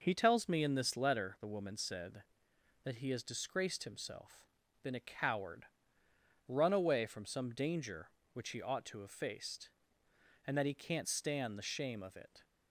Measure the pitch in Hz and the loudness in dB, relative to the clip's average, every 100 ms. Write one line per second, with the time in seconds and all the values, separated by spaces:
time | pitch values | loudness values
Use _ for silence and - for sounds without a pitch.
0 | - 185 226 233 - 160 147 135 127 120 | 2 6 8 6 4 4 4 4 0 2
1 | 135 117 95 - 107 104 98 104 - 92 | 2 2 0 -6 -8 -6 -6 -6 -6 -4
2 | 87 92 - _ _ _ _ _ 131 117 | -6 -10 -20 _ _ _ _ _ -8 -4
3 | 135 123 - 120 - 185 185 - - 104 | -2 -2 -4 -6 -2 0 0 -2 -8 -8
4 | - - - - - _ _ _ 135 123 | -10 -10 -14 -20 -20 _ _ _ -6 -6
5 | - - 143 110 92 87 - _ _ _ | -8 0 2 2 -2 -10 -18 _ _ _
6 | _ _ _ _ - 131 165 196 170 131 | _ _ _ _ -2 4 6 6 6 4
7 | 110 - 104 139 127 113 143 170 117 82 | 2 -4 -6 -2 -2 0 0 0 -2 -8
8 | - _ _ 127 - 120 95 131 - 110 | -12 _ _ -8 -6 -6 -2 -2 -2 -10
9 | 98 - 139 104 - - - _ _ _ | -10 -4 -4 -4 -8 -10 -14 _ _ _
10 | _ _ - - - 143 139 139 - 165 | _ _ -20 -12 -2 2 2 -2 -2 -2
11 | - - 156 143 120 104 - - 139 113 | 0 -2 0 0 -2 -4 -6 -4 -4 -4
12 | 95 95 - - _ _ _ | -8 -12 -18 -20 _ _ _